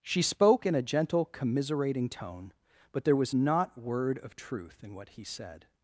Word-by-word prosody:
She 180 - -1
spoke 205 +7 +5
in 180 -5 +1
a 135 - +2
gentle, 155 +7 0
commiserating 135 -1 -2
tone, 90 -1 -13 0.4
but - - -6
there 145 - +6
was 135 -1 0
not 150 +4 +1
word 125 +2 -3
of - - -17
truth 95 -11 -11
in 105 -2 -15
what 100 +1 -16
he - - -17
said. - - -12
135 Hz, 185 wpm, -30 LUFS, 120-155 Hz, 0.4 s, there